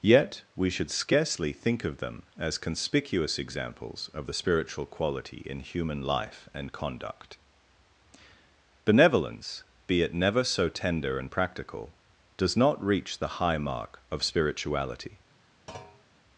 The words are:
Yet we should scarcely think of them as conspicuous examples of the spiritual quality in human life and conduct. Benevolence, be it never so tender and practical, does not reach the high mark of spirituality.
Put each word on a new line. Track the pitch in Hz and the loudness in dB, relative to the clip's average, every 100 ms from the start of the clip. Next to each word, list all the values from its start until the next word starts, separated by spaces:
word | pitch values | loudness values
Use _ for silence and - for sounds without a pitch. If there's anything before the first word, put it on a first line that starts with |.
Yet | 101 123 196 - _ | 10 8 6 -8 _
we | - 92 | 0 0
should | - 78 | 0 -4
scarcely | - - 139 160 - 78 | -4 2 2 2 -2 -4
think | - 117 117 | -2 -2 -2
of | 87 69 | -4 -6
them | 62 55 - - | -10 -10 -18 -6
as | 80 - | -6 -4
conspicuous | - 80 - 147 139 95 73 - | -4 -4 0 0 0 -2 0 -4
examples | 64 67 62 57 58 - - | -6 -8 -8 -10 -12 -12 -10
of | 78 71 | -10 -8
the | |
spiritual | 73 - 82 71 - 69 | -4 2 2 0 -8 -10
quality | - 78 67 - 62 | -4 -2 -2 -10 -14
in | - 69 | -10 -10
human | 67 87 82 73 | -6 -4 -4 -4
life | 67 67 - - - | -2 -2 -2 -14 -14
and | 71 69 | -12 -10
conduct. | - 73 62 - - - - _ _ _ _ _ _ _ - - - _ _ _ _ - | -6 -8 -6 -12 -12 -20 -20 _ _ _ _ _ _ _ -20 -20 -20 _ _ _ _ 6
Benevolence, | 110 165 117 64 55 - - - _ - | 8 8 6 0 -8 -14 -14 -18 _ 0
be | 87 | 2
it | 80 | 4
never | 85 95 113 | 4 2 2
so | 123 - 85 | 0 0 0
tender | - 92 82 69 65 | 0 -2 0 -2 -4
and | 65 | -4
practical, | - 90 - 67 - 55 _ _ _ _ - | -2 -2 -4 -10 -12 -12 _ _ _ _ 0
does | 92 117 | 2 4
not | 135 - | 4 4
reach | 98 98 - - | 2 0 0 -6
the | 73 - | -6 0
high | 87 78 | 0 2
mark | 71 62 55 - _ | -2 -6 -8 -16 _
of | 78 | -6
spirituality. | - 85 76 71 73 71 67 58 - - _ _ _ _ - - - - _ _ _ | -2 0 0 -2 -4 -4 -4 -8 -12 -16 _ _ _ _ -16 -16 -18 -20 _ _ _